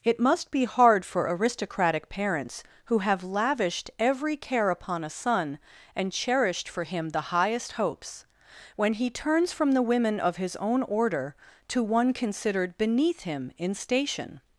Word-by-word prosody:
It 230 0 +2
must 330 +7 +3
be 275 -3 +1
hard 230 -5 +6
for 175 -2 -1
aristocratic 185 -5 0
parents 180 -11 -3 0.2
who 230 -1 +2
have 195 -2 +1
lavished 205 0 -1
every 275 +6 +1
care 235 -8 0
upon 175 -1 -4
a 155 - -7
son, 170 - -1 0.4
and 190 0 -2
cherished 245 -4 +1
for 175 -2 -5
him 165 -1 -5
the 155 -1 -4
highest 195 +8 +1
hopes, - - -5 0.5
when 210 +1 +2
he 245 +3 -1
turns 320 +8 +1
from 300 -4 +2
the 255 - +4
women 235 -3 +2
of 175 -1 0
his 185 -1 -4
own 240 +6 0
order 205 - -1 0.3
to 245 -1 0
one 235 +4 +3
considered 200 -6 -2
beneath 255 +11 +2
him 140 -7 -6
in 180 +4 -3
station. 255 +7 -2
215 Hz, 160 wpm, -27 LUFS, 180-245 Hz, 0.5 s, hard